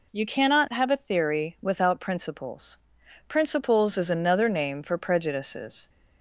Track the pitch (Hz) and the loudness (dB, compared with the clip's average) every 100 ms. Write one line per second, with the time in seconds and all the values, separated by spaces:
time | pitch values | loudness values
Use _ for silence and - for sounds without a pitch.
0 | _ 208 214 - 269 294 285 240 254 277 | _ -6 -2 2 4 4 2 0 0 0
1 | _ 185 151 151 156 - 190 190 180 180 | _ 0 2 0 -4 -6 -4 2 2 2
2 | - 180 - 147 131 - - - _ _ | -4 -4 -6 -8 -12 -8 -8 -8 _ _
3 | - - _ 311 311 294 262 220 214 208 | -20 -20 _ 0 2 0 2 4 4 2
4 | 175 165 170 185 233 175 143 139 147 175 | 0 0 2 4 2 0 -2 -4 -6 -6
5 | - 175 165 139 139 107 110 - - _ | 0 0 0 -4 -6 -8 -6 -6 -6 _
6 | _ _ | _ _